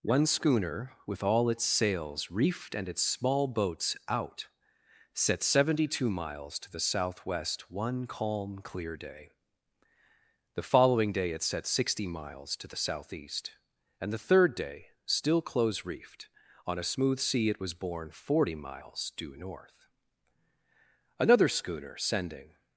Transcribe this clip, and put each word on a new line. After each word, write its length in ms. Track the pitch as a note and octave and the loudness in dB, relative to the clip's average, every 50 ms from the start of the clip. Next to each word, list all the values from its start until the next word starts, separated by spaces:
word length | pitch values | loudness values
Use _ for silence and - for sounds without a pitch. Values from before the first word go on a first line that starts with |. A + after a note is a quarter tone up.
| - | 2
One 220 | - A#2+ C#3+ D3+ | 4 4 4 4
schooner, 680 | D3+ - - - D#3 C3 A2 F#2 E2 D2 F#2 B2+ C3 - _ - | 4 2 2 4 4 4 4 2 0 -4 -6 -6 -8 -12 _ -6
with 180 | - G2 - G2+ | -6 -4 0 2
all 240 | G2 A2 A#2 A#2+ | 4 4 4 4
its 160 | A#2 A#2 - - | 2 0 0 0
sails 680 | - - - A2+ G#2 F#2+ F2 D#2 D2+ D2 D2+ - - | 0 2 2 2 2 2 0 -2 -4 -6 -8 -8 -4
reefed 420 | F2 G2+ C3 F3+ F3 - - - - | 0 2 2 2 2 -2 -8 -6 -6
and 160 | A2 F#2+ F2+ | -4 -4 -4
its 140 | F2 - - | -2 -2 0
small 420 | - - - B2 C3 C#3 C#3 C#3+ | -2 0 0 0 0 2 2 0
boats 500 | C3+ A2+ A2 G#2 F#2 E2 - - - - - _ - | 0 0 0 0 0 0 -2 -4 -4 -4 -6 _ -4
out, 380 | A2+ A#2+ F2+ C#2+ - - - - _ _ _ _ _ _ _ _ - - - _ _ | -2 -2 -2 -6 -10 -14 -16 -16 _ _ _ _ _ _ _ _ -20 -20 -20 _ _
set 300 | - - - F#2+ - - | 0 2 2 2 2 2
seventy 460 | - - C#3 C#3+ D#3 D#3 D3+ D#3 D3+ | 4 4 6 6 4 4 2 0 0
two 200 | - - C3 A2+ | 0 0 0 0
miles 480 | F#2+ F2+ E2 D2+ D2 D2 C#2+ C#2+ - | 0 0 -2 -4 -6 -8 -10 -10 -10
to 140 | - - - | -12 -12 -10
the 80 | - E2 | -6 -4
southwest 920 | - - - G2+ F#2 F#2 F2+ - - F#2+ F2+ E2+ D#2 - - - - _ | -2 0 0 0 0 0 -2 -6 -4 -2 -2 -2 -2 -4 -6 -8 -10 _
one 380 | - G2 A2 A#2+ B2+ B2+ B2 | -6 -4 -2 -2 -2 -4 -6
calm, 560 | A#2+ - - A2+ G#2+ G#2+ G#2 G2+ G2 G2 F#2+ - | -6 -4 -4 -2 -2 0 -2 -4 -4 -8 -10 -12
clear 320 | - - F#2 E2+ E2 E2 | -8 -8 -6 -6 -6 -6
day. 320 | D2 - C#2 C#2+ D2+ D2 - _ _ _ _ _ _ _ _ _ _ _ _ _ _ _ _ _ _ _ _ _ _ _ _ _ | -8 -10 -12 -12 -14 -18 -20 _ _ _ _ _ _ _ _ _ _ _ _ _ _ _ _ _ _ _ _ _ _ _ _ _
The 80 | - | -10
following 500 | - - - B2+ B2+ C3 B2+ A2+ A2 G#2 | -2 4 6 6 8 8 6 4 2 2
day 200 | F#2+ G2+ F2+ F2 | 0 0 -2 -2
it 100 | D#2+ D#2 | -2 -4
set 240 | - - - E2+ - | -4 -4 -4 -4 -4
sixty 420 | - - - B2 - - A2+ G#2 | -2 -2 -2 0 -2 -2 -4 -4
miles 480 | F2+ E2+ D#2+ D2+ C#2+ C#2 C#2 C#2 - - | -4 -6 -6 -8 -10 -12 -12 -10 -10 -10
to 120 | _ - | _ -10
the 100 | C#2+ - | -12 -8
southeast, 760 | - - - D#2+ D2+ C#2+ - F#2+ D#2+ C#2+ D2 - - - - - _ _ _ _ _ _ _ _ _ | -6 -4 -4 -4 -6 -8 -10 -12 -12 -10 -10 -10 -10 -10 -12 -18 _ _ _ _ _ _ _ _ _
and 140 | F#2+ G#2 G#2+ | -6 -4 -4
the 120 | A2+ - | -6 2
third 300 | - F#3 F#3+ F#3 D#3+ - | 6 6 6 6 6 2
day, 300 | - D#2+ C#2 C#2+ D#2 - - _ _ _ | -2 -6 -8 -8 -14 -16 -20 _ _ _
still 360 | - - - - C#3+ E3 E3+ | -4 -4 0 2 2 2 2
close 420 | D#3+ - - B2+ A#2 A2+ G2+ - - | 0 0 2 2 2 2 2 -2 -6
reefed, 460 | F2+ D#2+ - - - - - - _ _ _ _ _ - - _ | -6 -8 -8 -10 -20 -20 -20 -20 _ _ _ _ _ -20 -10 _
on 120 | - F2 | -4 -4
a 160 | F2+ F2 - | -2 -4 -4
smooth 260 | - C3 C3 C3+ C3+ | 0 0 2 2 2
sea 320 | C3 - - - B2 A2 G#2+ | 0 -2 -2 0 2 2 2
it 100 | G#2 - | 0 0
was 140 | F#2+ F2+ F2 | -4 -8 -6
borne 380 | - - F2+ E2+ E2 E2 D#2 | -6 -6 -4 -4 -4 -6 -8
forty 420 | - - - - D3 E3 D3+ F2+ D#2+ | -12 -16 -2 0 2 2 2 2 0
miles 580 | D2+ C#2+ C#2 C2+ C2+ B1+ A#1+ - - - - _ | -6 -8 -10 -12 -12 -14 -12 -10 -10 -10 -8 _
due 180 | - E2 C#2+ C2+ | -8 -10 -10 -10
north. 520 | C#2+ F2 F#2+ E2 - - - _ _ _ _ _ _ _ _ _ _ _ _ _ _ _ _ _ _ _ _ _ _ _ _ _ _ _ _ _ | -10 -10 -10 -10 -12 -16 -20 _ _ _ _ _ _ _ _ _ _ _ _ _ _ _ _ _ _ _ _ _ _ _ _ _ _ _ _ _
Another 300 | _ - F#3 A#3+ A3 F#3 | _ 8 8 8 8 8
schooner, 500 | - - - - - E2+ D2 C#2+ C#2 - | 4 4 -2 -4 -4 -6 -6 -8 -12 -10
sending 600 | - - - A2+ G2+ F2+ E2+ D#2 C#2 C#2+ D#2 _ _ _ _ _ | -6 -4 -2 -2 -2 -2 -4 -8 -10 -14 -18 _ _ _ _ _